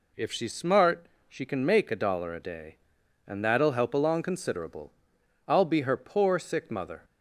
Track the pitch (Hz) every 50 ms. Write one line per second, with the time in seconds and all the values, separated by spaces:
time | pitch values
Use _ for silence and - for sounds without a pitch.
0 | _ _ _ - 113 104 - - 120 104 - - - 170 190 208 180 170 170 -
1 | - _ _ _ _ _ - - 139 - 147 135 127 156 214 220 - - 113 92
2 | 110 101 92 87 87 85 85 82 - 92 85 80 78 78 - _ _ _ _ _
3 | _ _ _ _ _ - 101 98 107 110 117 123 151 151 127 123 120 117 - 143
4 | 147 156 165 165 160 - 185 175 - - - 90 82 69 - 78 76 - _ _
5 | _ _ _ _ _ _ _ _ _ - 139 180 196 147 160 156 131 131 131 -
6 | - - - 208 202 190 185 165 - - - 156 - - 113 98 87 78 82 78
7 | - _ _ _